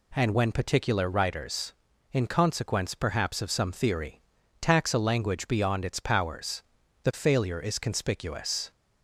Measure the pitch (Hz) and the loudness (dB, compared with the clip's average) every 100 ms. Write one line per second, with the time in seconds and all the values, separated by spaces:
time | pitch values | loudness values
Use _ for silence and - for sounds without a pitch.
0 | _ - 120 104 117 120 - 139 - 104 | _ 0 2 4 2 0 2 0 2 0
1 | 92 98 92 85 64 - - _ _ _ | 2 2 2 0 -8 -8 -8 _ _ _
2 | _ 135 120 - 170 - 120 104 92 - | _ -2 2 4 2 2 -2 0 -2 -2
3 | 117 117 92 - 98 - 95 - 123 82 | 0 0 -2 -2 -4 -2 -2 0 0 0
4 | 78 - _ _ _ _ - 165 - 123 | -4 -12 _ _ _ _ 2 4 4 0
5 | 110 117 107 90 - 113 98 95 92 - | 2 0 0 -2 -2 0 0 0 -4 -6
6 | - 107 85 - - - _ _ _ _ | 0 0 0 -6 -8 -10 _ _ _ _
7 | - - 156 135 95 85 107 - 113 95 | -4 0 2 2 2 -4 -4 -4 -4 -2
8 | - 104 87 69 - - - _ _ _ | -4 -4 -6 -6 -4 -6 -6 _ _ _